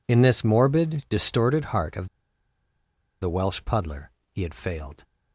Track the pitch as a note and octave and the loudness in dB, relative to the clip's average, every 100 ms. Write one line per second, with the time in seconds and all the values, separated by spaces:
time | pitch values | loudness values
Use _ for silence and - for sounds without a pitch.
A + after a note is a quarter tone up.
0 | - A#2+ B2+ A#2+ A2+ A2 C3+ D#3 E3 D#3 | 4 4 6 4 2 4 4 2 -2 -4
1 | - C#3 - B2 A#2 D3+ - G#2+ D#2+ - | -4 -2 0 2 0 0 -2 -4 -4 -8
2 | F#2 _ _ _ _ _ _ _ _ _ | -12 _ _ _ _ _ _ _ _ _
3 | _ _ F#2 F2+ F#2+ - - A2+ E2 C#2+ | _ _ -4 -2 -2 -2 -2 -2 -2 -10
4 | C#2+ _ _ - E2+ - F#2+ E2 D2 D2 | -16 _ _ -8 -8 -6 -8 -8 -12 -16
5 | _ _ _ | _ _ _